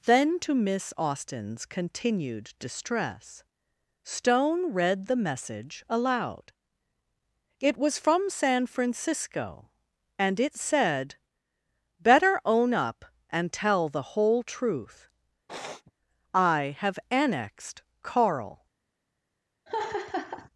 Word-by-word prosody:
Then 280 +9 +6
to 305 -4 -1
Miss 195 -6 -1
Austin's 130 -7 -5
continued 170 - -4
distress, 175 - -6 0.6
Stone 300 +8 +2
read 185 +2 +1
the 255 - 0
message 135 - -5
aloud. 240 +2 -1 1.1
It 285 +2 +2
was 295 +1 +1
from 350 +6 +3
San 255 -8 +1
Francisco, 250 +6 -4 0.5
and 195 +1 +1
it 275 +4 +1
said: 150 - +1 0.9
"Better 315 - +8
own 235 +3 +4
up 115 - -2 0.2
and 170 +1 -2
tell 195 -6 +1
the 150 -2 -7
whole 220 +3 +3
truth. 210 - -5 1.2
I 155 -6 +3
have 200 -1 -2
annexed 275 +4 -1 0.2
Carl." - - 0
220 Hz, 90 wpm, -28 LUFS, 160-255 Hz, 1.2 s, Better